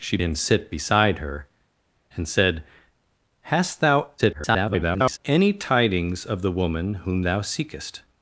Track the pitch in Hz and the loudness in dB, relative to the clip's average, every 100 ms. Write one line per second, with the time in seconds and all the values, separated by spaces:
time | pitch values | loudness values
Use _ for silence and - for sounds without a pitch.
0 | - 95 87 78 - 107 - 78 - 107 | -2 -2 -2 -2 0 0 0 -10 2 4
1 | 107 87 73 69 - _ _ _ _ _ | 4 0 -6 -10 -14 _ _ _ _ _
2 | _ - 85 - 92 80 - - _ _ | _ -10 -2 2 2 0 -10 -20 _ _
3 | _ _ _ _ - 160 180 - 156 143 | _ _ _ _ -2 -2 -2 2 4 4
4 | - - 110 - - 113 104 92 82 98 | 0 0 0 0 0 0 2 0 0 0
5 | 127 - - 151 202 202 - 127 117 90 | 0 -2 0 4 4 2 0 2 2 2
6 | 87 90 - 98 95 90 87 80 92 95 | -2 -6 -6 -2 -2 0 0 0 -4 -6
7 | 95 92 90 98 104 - 151 71 - - | -4 -2 0 -2 -4 -8 -8 -10 -14 -18
8 | _ _ | _ _